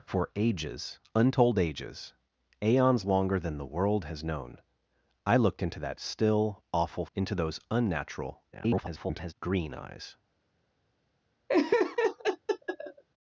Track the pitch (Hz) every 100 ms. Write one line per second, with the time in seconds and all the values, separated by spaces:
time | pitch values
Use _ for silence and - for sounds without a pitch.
0 | - 95 85 - 117 92 76 60 - -
1 | _ 110 123 131 123 98 85 71 58 -
2 | - _ _ _ _ _ 107 127 131 123
3 | 95 95 95 95 82 76 69 78 101 107
4 | 78 78 78 76 62 58 _ _ _ _
5 | _ _ - 123 107 - 87 - 71 67
6 | - - 110 107 107 101 _ 87 87 -
7 | 85 - 95 90 80 - _ 117 113 78
8 | 71 - 67 - _ - 113 131 - 80
9 | - - 85 - 87 95 78 65 - -
10 | - - _ _ _ _ _ _ _ _
11 | _ _ _ _ _ - - 453 370 -
12 | 453 - 440 370 - 370 - - 294 -
13 | _ _